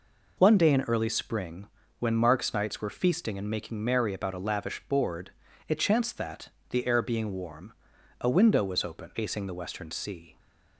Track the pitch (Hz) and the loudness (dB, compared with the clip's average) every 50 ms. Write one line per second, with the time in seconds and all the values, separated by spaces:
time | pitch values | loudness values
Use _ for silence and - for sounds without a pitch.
0 | _ _ _ _ _ _ _ _ 180 208 226 190 165 156 143 135 - - 117 110 | _ _ _ _ _ _ _ _ 8 8 8 8 8 6 6 4 2 2 0 0
1 | 113 110 - - - - 113 107 92 82 82 90 101 - _ _ _ _ _ _ | 0 -2 -2 -6 -6 -4 -4 -4 -4 -4 -8 -12 -14 -16 _ _ _ _ _ _
2 | 120 117 113 113 117 120 131 127 - - - 107 104 107 - - - 101 - - | -2 0 2 4 4 4 4 2 0 -4 -2 -2 -2 -2 -4 -6 -6 -8 -4 0
3 | - 180 165 - - 117 101 98 101 104 107 110 - - 117 104 107 120 127 127 | 0 0 0 0 -4 -6 -6 -4 -4 -4 -4 -4 -4 -6 -6 -4 -2 0 0 0
4 | 120 107 98 92 - 95 92 92 92 107 107 104 - - - - _ _ 143 139 | 0 0 -2 -4 -4 -4 -4 -4 -2 -2 -2 -2 -2 -6 -8 -8 _ _ 0 0
5 | 127 92 85 85 92 - _ _ _ _ _ _ _ - 156 147 - - 208 247 | 0 0 -4 -6 -10 -12 _ _ _ _ _ _ _ -6 -2 -2 2 2 2 2
6 | 226 - - - - 80 80 - - - _ _ _ _ - 123 120 123 120 120 | 2 -4 -6 -6 -8 -8 -8 -12 -16 -20 _ _ _ _ -4 -2 0 2 0 0
7 | 107 123 117 113 110 107 95 92 90 80 76 76 85 113 _ _ _ _ _ _ | 0 0 -2 -2 -2 -4 -4 -6 -8 -8 -10 -14 -14 -16 _ _ _ _ _ _
8 | _ _ _ _ - 123 127 170 226 226 160 123 101 95 92 87 - 87 82 - | _ _ _ _ -2 2 4 6 6 6 6 4 2 0 -2 -4 -4 -6 -8 -10
9 | 90 - _ - 110 101 - 110 101 98 90 90 87 82 - - 92 82 - - | -16 -10 _ -6 -4 -4 -4 -4 -4 -4 -6 -6 -8 -8 -8 -10 -10 -10 -10 -10
10 | - 107 95 82 82 - - _ _ _ _ _ _ _ _ | -8 -8 -10 -10 -14 -20 -20 _ _ _ _ _ _ _ _